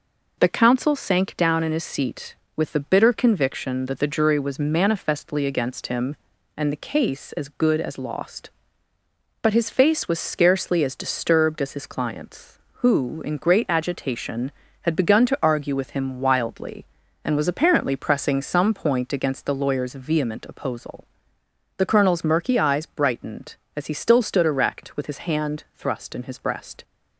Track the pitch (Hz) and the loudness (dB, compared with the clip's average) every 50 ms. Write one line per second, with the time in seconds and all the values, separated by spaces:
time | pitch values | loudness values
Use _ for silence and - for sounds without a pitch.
0 | _ _ _ _ _ _ _ _ 185 180 - - 233 233 262 254 - - - - | _ _ _ _ _ _ _ _ 2 2 4 4 6 6 6 4 2 0 0 0
1 | - - 180 180 190 - - - 175 165 165 165 165 160 156 160 - - - - | -2 0 0 0 0 -2 -2 0 0 2 2 0 0 -2 -2 -4 -6 -6 -4 -4
2 | 135 120 - - - - - _ _ _ _ - 156 - - 147 143 _ 185 196 | -4 -4 -4 -8 -16 -16 -18 _ _ _ _ -4 -4 0 0 -4 0 _ 4 6
3 | 220 240 233 - - 240 214 156 139 135 - - - 135 127 131 131 127 135 - | 6 4 4 4 2 2 4 2 0 -2 -2 -6 -6 -4 -2 -2 -2 -4 -2 -2
4 | 143 147 139 - 156 156 151 147 135 143 135 135 147 147 156 165 190 208 220 190 | -2 -2 0 0 2 2 2 2 0 -2 -2 -2 -2 0 2 2 2 2 0 0
5 | - - 151 - - - 147 151 143 139 135 127 120 123 123 - - - 123 123 | 0 -2 -4 -4 -4 -6 -4 -2 -2 0 0 0 -2 -2 -4 -8 -6 -4 -2 -2
6 | 123 135 143 _ _ _ _ _ _ _ _ - 151 147 143 - - - - 294 | -2 -2 -4 _ _ _ _ _ _ _ _ -4 -2 -2 -2 -4 -10 -4 -2 0
7 | - - 135 - - - - - 143 139 _ _ 160 156 156 156 156 147 - - | 0 0 -2 -6 -10 -10 -8 -8 -8 -8 _ _ 0 2 2 0 -2 -6 -6 -8
8 | 127 117 - - - - - - - - _ _ _ _ _ _ _ _ _ _ | -8 -6 -6 -8 -8 -10 -14 -18 -18 -18 _ _ _ _ _ _ _ _ _ _
9 | _ _ _ _ _ _ _ _ - 220 196 233 226 - - - 269 311 320 - | _ _ _ _ _ _ _ _ 0 2 2 2 0 0 2 4 4 4 2 -2
10 | - - 165 - - - - - 165 175 190 190 - - 180 170 147 135 - - | -2 -4 -4 -4 -4 -10 0 4 4 4 4 2 0 -2 0 0 0 -2 -4 -8
11 | 170 - - - - - 165 160 156 160 156 - 139 - - 143 - - - - | -10 -10 -10 -6 0 2 2 4 2 0 0 -4 -6 -6 -4 -10 -12 -8 -6 -6
12 | 127 117 - 82 - - - - - - _ _ _ _ _ _ - 247 226 156 | -4 -4 -6 -8 -14 -14 -18 -20 -20 -20 _ _ _ _ _ _ 2 2 2 2
13 | 127 123 143 160 - 151 151 139 - 170 180 220 240 - 170 165 160 175 180 - | 0 -2 -6 -6 -6 -6 -6 -2 2 2 2 2 2 0 -2 0 0 -2 -6 -4
14 | - 139 123 - - - 117 117 123 143 _ _ _ _ _ _ _ 175 160 175 | -4 -6 -6 -4 -6 -6 -4 -4 -4 -6 _ _ _ _ _ _ _ -2 0 2
15 | 180 160 202 214 247 240 - - - 156 156 151 143 147 139 135 135 - - 139 | 4 4 4 4 4 2 2 2 2 2 2 2 -2 -2 -4 -4 -4 -4 -4 -4
16 | 135 135 131 127 131 131 131 127 120 113 101 - - - - - - _ _ _ | -4 -4 -4 -2 0 2 2 2 0 -4 -6 -8 -10 -10 -10 -12 -16 _ _ _
17 | _ _ _ _ _ - 151 143 151 170 175 - 311 359 349 - - 131 139 - | _ _ _ _ _ -2 0 0 0 -2 0 2 2 4 4 2 2 0 -4 -4
18 | - - 147 139 - 151 139 135 135 - - 175 190 214 208 - - 156 131 127 | 0 -2 -2 0 0 0 -2 -2 -2 0 0 2 2 2 0 0 -2 0 0 0
19 | 127 _ - 131 - 135 135 - _ - 139 135 139 139 135 131 127 127 131 135 | -2 _ -4 -2 -2 -2 -4 -4 _ -4 -2 0 0 0 0 0 -2 -4 -6 -10
20 | 127 143 160 160 135 117 110 - - - - - - 135 123 117 - - - - | -4 0 0 0 0 0 -4 -4 -6 -6 -6 -4 -6 -6 -6 -6 -10 -14 -16 -16
21 | _ _ _ _ _ _ _ _ _ _ _ _ _ _ _ - 190 - - 214 | _ _ _ _ _ _ _ _ _ _ _ _ _ _ _ -2 0 4 4 4
22 | 202 190 175 165 - 156 160 170 - - 254 220 160 147 139 151 156 _ _ - | 6 4 2 2 2 2 2 2 2 0 0 2 2 2 2 0 -2 _ _ 0
23 | 147 135 120 - - 113 107 - - - - _ _ _ _ 151 - - 151 - | 0 0 0 -2 -6 -10 -10 -10 -12 -16 -20 _ _ _ _ -10 -6 -6 -8 -6
24 | - - 233 247 226 - - 190 165 160 147 135 123 107 - - - - - - | 4 4 4 4 4 2 0 2 2 2 2 2 0 0 -2 -6 -20 -10 -8 -6
25 | 143 - 139 - - 175 156 151 151 147 151 147 - _ _ _ - 139 110 - | -6 -6 -8 -6 -4 -2 -2 -2 -2 -2 -4 -6 -10 _ _ _ -4 -4 -4 -4
26 | - - - 123 123 - 123 - _ 117 117 - - - - - - _ _ _ | -6 -10 -8 -8 -8 -8 -10 -6 _ -4 -4 -4 -10 -16 -20 -20 -20 _ _ _
27 | _ _ _ | _ _ _